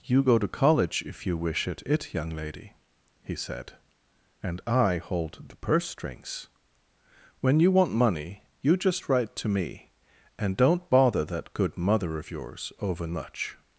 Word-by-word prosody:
"You 135 +2 +4
go 120 -4 +6
to 105 - 0
college 140 - +3
if - - -10
you 90 -2 0
wish 80 -1 -1
it - - -6
it, 150 +3 0
young 80 +1 -4
lady," 75 -1 -9 0.5
he - - -6
said, - - -7 0.7
"and 90 -1 -5
I 115 -7 +3
hold 85 -1 -5
the - - -18
purse - - +1
strings. 60 - -8 0.9
When 135 +4 +4
you 175 +3 +7
want 185 -2 +4
money 100 -6 0 0.2
you 160 +7 +5
just 185 -1 0
write 125 -5 +1
to 110 - -3
me, 95 -5 -3 0.5
and 95 -2 -1
don't 175 - +4
bother 130 -11 +5
that - - -7
good - - -1
mother 90 -3 +1
of 75 - -10
yours - - -8
overmuch. 85 -3 -5
105 Hz, 160 wpm, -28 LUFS, 85-135 Hz, 0.9 s, you